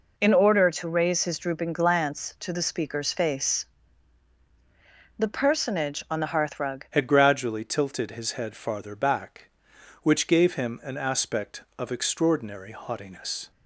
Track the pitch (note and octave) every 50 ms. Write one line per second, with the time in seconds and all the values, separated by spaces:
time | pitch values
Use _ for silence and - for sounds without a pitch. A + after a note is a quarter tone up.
0 | _ _ _ _ G#3 G#3 G#3+ F3+ G3 G#3 G#3+ G#3 F#3 F3 D#3+ - - E3 E3 E3+
1 | E3+ F3 F3+ E3 - F3 D#3+ - - F3 E3 D#3 E3+ E3+ D#3+ E3+ E3+ F3 F3 E3+
2 | D#3 C#3+ C#3+ - - - - _ - - E3+ F3 E3+ - - - D#3+ C#3 - D3
3 | C#3+ - - - F3 D#3+ C#3 C3+ - - - - - _ _ _ _ _ _ _
4 | _ _ _ _ _ _ _ _ _ _ _ _ _ _ _ _ _ _ _ -
5 | - _ _ - G#3+ G#3+ - - C4+ C#4 D#4 D4+ - - G#3 E3+ D3+ D3 C#3+ -
6 | - _ D#3+ D#3+ D#3 D3 E3+ D#3+ D3+ D3 - - C#3+ C#3 C3+ C3+ - _ - D3+
7 | C3 B2 C#3+ C#3 C#3 C#3 C#3 B2+ B2+ A#2 A2 A2 A2+ _ - - C#3+ C#3 - -
8 | A2+ G2 A2+ A#2 A2+ - - - A#2 A2 G#2+ - - A#2+ G#2+ G#2 G2 G#2 G#2 G2+
9 | C3+ C#3 C3 G#2 F#2 - _ - - _ _ _ _ _ _ - - - - _
10 | _ D#3 D3+ D3+ - - E3+ E3 F3 F3+ - - B2+ A#2 A#2 - - C#3+ C3 C#3+
11 | C#3 C3+ C3 - - - - A2 G2+ _ - - - _ _ - C3 A2 B2 A#2+
12 | - - - - E3 E3 D#3+ C#3+ A#2+ G#2 G2+ F#2+ F#2 G#2+ G#2 - - - A#2 G#2
13 | G2+ F#2+ F#2 - - - - - - - _ _ _